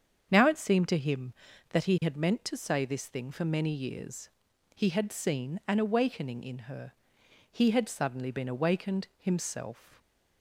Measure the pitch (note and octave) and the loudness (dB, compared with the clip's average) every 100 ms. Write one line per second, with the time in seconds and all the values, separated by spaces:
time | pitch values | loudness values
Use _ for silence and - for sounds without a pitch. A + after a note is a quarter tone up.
0 | _ _ _ G3 C4+ D#4 - F#3+ F3 E3+ | _ _ _ 8 8 4 2 2 4 0
1 | C#3+ C3+ B2+ - - - _ E3 F#3+ F3+ | 0 -2 -6 -14 -20 -20 _ 0 2 2
2 | E3 C#3+ E3 A#3 - C4 - C#3+ C3 C3+ | 2 0 0 0 -4 -10 -2 -2 0 -4
3 | - C3 B2 - E3 D#3 D#3 D3 C3 - | -6 -8 -8 -4 0 0 0 -2 -6 -8
4 | - - - _ _ _ _ - G3+ F3 | -10 -14 -16 _ _ _ _ 0 2 2
5 | G#3 - - C#3 B2+ E3+ - G#3 A3 A3+ | -2 -2 -2 -2 -4 -6 0 0 2 2
6 | B3+ - C#3 A#2+ B2 B2 A#2+ B2+ B2+ _ | 0 -2 -6 -6 -10 -12 -10 -12 -12 _
7 | _ _ _ - _ - A#3+ A3 A3 - | _ _ _ -20 _ 2 4 4 0 -2
8 | C#3 B2+ B2+ B2+ B2+ B2+ D#3+ F#3+ - F#3+ | -2 -2 -6 -4 -4 0 2 2 0 -4
9 | - _ - F3 - - - A#2+ - - | -4 _ -2 -2 -2 -8 -10 -12 -20 -20
10 | _ _ _ _ | _ _ _ _